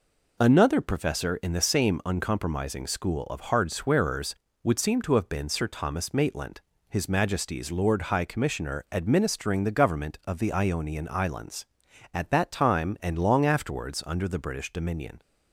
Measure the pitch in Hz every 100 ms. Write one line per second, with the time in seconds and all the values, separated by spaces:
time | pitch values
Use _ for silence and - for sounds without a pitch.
0 | _ _ _ _ 120 143 254 302 - 92
1 | 82 73 87 90 90 85 - 151 120 85
2 | - 90 - 107 85 71 69 67 64 -
3 | 95 78 - - - 120 85 - - 147
4 | 80 65 - - _ _ 113 117 - 247
5 | 214 120 - 76 73 - 117 - 76 78
6 | - 135 147 - 67 - _ _ _ 104
7 | 87 95 101 95 - 65 62 87 101 107
8 | 87 95 87 - 147 - 76 69 - 98
9 | 85 160 214 - 107 98 101 107 135 78
10 | 73 - - 85 107 92 98 85 76 78
11 | 82 92 92 62 - - - _ _ -
12 | - - 85 143 - - 135 87 85 104
13 | 87 82 92 131 143 - - 65 62 69
14 | - 87 95 87 69 65 - 90 85 82
15 | 58 - _ _ _